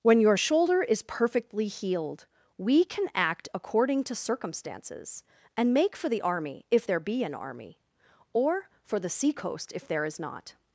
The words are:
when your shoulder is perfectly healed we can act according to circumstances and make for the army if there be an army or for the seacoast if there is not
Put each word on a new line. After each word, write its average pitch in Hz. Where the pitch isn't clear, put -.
when 226
your 214
shoulder 339
is -
perfectly 226
healed 175
we 269
can 392
act 170
according 254
to 254
circumstances -
and 240
make 320
for -
the 226
army 160
if 233
there 175
be 214
an 147
army 123
or 311
for -
the 180
seacoast -
if -
there 151
is 156
not 131